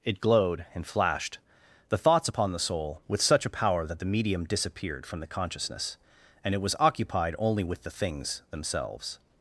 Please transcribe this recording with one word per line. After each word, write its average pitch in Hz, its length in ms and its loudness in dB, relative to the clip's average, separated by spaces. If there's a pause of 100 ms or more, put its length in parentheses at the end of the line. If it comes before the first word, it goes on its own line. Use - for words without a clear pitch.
It 107 180 -2
glowed 92 520 4
and 85 120 -6
flashed 87 540 0 (500)
the 104 80 2
thoughts 165 300 4
upon 101 260 0
the 85 80 -6
soul, 78 480 -4
with 101 140 0
such - 240 4
a 98 40 -2
power 90 380 0
that 82 140 -8
the 90 40 -4
medium 98 400 0
disappeared 85 640 -4
from 82 140 -8
the 78 60 -10
consciousness, - 720 -6 (460)
and 98 100 0
it - 80 0
was - 200 0
occupied 98 580 2
only 107 240 2
with 87 200 -4
the 80 80 -8
things 76 600 -6
themselves. 67 720 -6 (200)